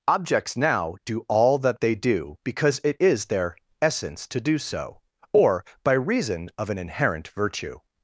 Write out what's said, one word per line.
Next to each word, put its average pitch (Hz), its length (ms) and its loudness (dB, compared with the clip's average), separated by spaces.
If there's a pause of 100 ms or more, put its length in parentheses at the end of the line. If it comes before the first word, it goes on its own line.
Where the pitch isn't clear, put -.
Objects 156 500 0
now 113 380 0 (100)
do 113 220 -4
all 120 320 4
that 127 200 0
they 113 160 2
do 90 480 0
because - 400 0
it 147 160 0
is 156 260 2
their 90 320 -2 (240)
Essence 123 480 -4
to - 120 -6
do 147 180 0
so, - 420 -10 (320)
or 117 320 4 (180)
by 135 100 4
reason 127 640 -2
of 104 120 -6
an 98 80 -4
inherent 87 500 -4
Virtue. 98 500 -6 (260)